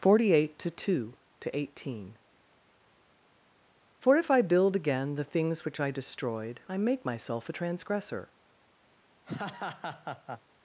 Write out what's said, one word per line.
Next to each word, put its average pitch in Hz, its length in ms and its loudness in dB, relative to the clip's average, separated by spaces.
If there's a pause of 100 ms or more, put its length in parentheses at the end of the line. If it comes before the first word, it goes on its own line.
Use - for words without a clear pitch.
Forty 214 280 6
eight 151 280 4
to 175 140 -4
two 131 480 -2 (220)
to - 140 -6
eighteen 113 600 -8 (1800)
For 269 180 6
if 339 140 0
I 262 100 6
build 185 340 4
again 143 380 0
the 147 100 -4
things 160 440 -2
which 151 120 -6
I 143 120 0
destroyed, 120 800 -6
I 190 80 -4
make 240 280 -2
myself 117 460 -6
a - 40 -8
transgressor. - 800 -6 (2250)